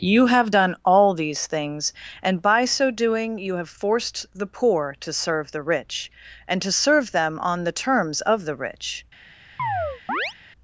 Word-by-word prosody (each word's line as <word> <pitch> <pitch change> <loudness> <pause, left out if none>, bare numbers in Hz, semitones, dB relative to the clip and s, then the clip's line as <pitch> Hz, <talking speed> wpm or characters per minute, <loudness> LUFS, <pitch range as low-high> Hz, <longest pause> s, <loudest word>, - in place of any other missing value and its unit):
You 220 +7 +6
have 245 -3 +4
done 190 -4 +4
all 195 +1 +7
these 150 -3 -3
things, 150 -1 -3 0.3
and 185 -2 0
by 225 +6 +5
so 265 +2 +3
doing 225 -2 -1
you 190 -1 -5
have 175 -3 -6
forced 220 +3 -2
the 200 +2 -6
poor 160 - 0
to 160 - -8
serve 155 +1 -2
the 155 -1 -7
rich, 170 +3 -3 0.4
and 180 +1 -1
to 195 - -2
serve 285 - +4
them 155 -1 0
on 175 -1 -2
the 170 - -2
terms 200 - 0
of 210 -3 +1
the 150 -1 -5
rich. 485 - -7
190 Hz, 165 wpm, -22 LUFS, 160-225 Hz, 0.4 s, all